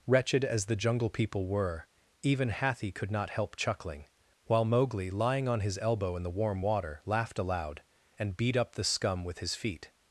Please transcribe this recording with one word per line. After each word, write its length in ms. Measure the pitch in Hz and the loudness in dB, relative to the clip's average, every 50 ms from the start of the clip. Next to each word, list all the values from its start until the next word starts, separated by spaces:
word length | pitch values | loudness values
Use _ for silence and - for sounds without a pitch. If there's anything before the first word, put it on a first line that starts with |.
| _ | _
Wretched 360 | - 123 131 127 - - 131 131 | 4 4 4 4 4 2 2 2
as 220 | - 117 110 98 | 2 0 -2 0
the 100 | 107 117 | 0 -2
Jungle 340 | 98 104 117 117 120 117 107 | 0 2 2 2 2 0 0
People 380 | - - 113 - - 101 92 | 0 0 -2 0 0 -4 -2
were, 400 | 92 98 101 98 90 82 80 - _ _ _ _ _ _ _ - | 0 0 0 0 0 -2 -6 -10 _ _ _ _ _ _ _ 0
even 260 | 139 139 127 135 117 | 2 2 2 0 -2
Hathi 420 | 101 - 135 135 123 - - 101 | 0 0 0 -2 0 -2 -6 -6
could 200 | - - - 95 | -4 -4 -4 -2
not 180 | 104 104 101 - | -2 -2 -2 -2
help 260 | - - 104 - - | -2 -2 -4 -4 -4
chuckling; 500 | - - 120 101 - - 87 73 73 73 _ _ _ _ _ _ _ _ | -4 -2 -2 -2 -2 -6 -10 -10 -10 -14 _ _ _ _ _ _ _ _
while 200 | - 113 113 113 | 2 4 4 6
Mowgli, 440 | 110 117 123 135 127 113 98 92 92 | 6 6 6 4 4 2 -2 -2 -2
lying 380 | 95 101 113 123 131 135 135 | 0 0 0 2 2 0 0
on 120 | 127 120 113 | 0 0 0
his 180 | 98 104 92 | 0 -2 -2
elbow 380 | 98 107 113 117 104 98 90 90 | 0 0 0 2 2 0 -2 -2
in 80 | 90 87 | -2 -4
the 60 | 90 | -4
warm 340 | 87 98 110 107 98 95 | -2 0 0 0 0 0
water, 400 | 95 104 110 104 85 78 73 - _ | 0 0 0 0 -2 -4 -10 -8 _
laughed 320 | 98 104 113 117 - - | 0 0 0 0 -2 -4
aloud, 460 | - 92 90 90 87 80 76 76 - - _ _ _ _ _ _ - | -4 -2 0 0 -2 -2 -6 -8 -12 -16 _ _ _ _ _ _ -4
and 180 | 107 101 92 | -4 -4 0
beat 200 | - 117 123 120 | 0 0 2 2
up 180 | 123 117 - - | 2 0 0 -4
the 80 | - 98 | -4 -2
scum 420 | - - - - 104 92 90 87 | -2 0 0 0 0 0 0 -4
with 140 | 87 87 - | -6 -6 -6
his 160 | - 87 - | -6 -6 -6
feet. 360 | - - 113 87 - - - _ _ _ _ | -4 -4 -6 -6 -6 -12 -20 _ _ _ _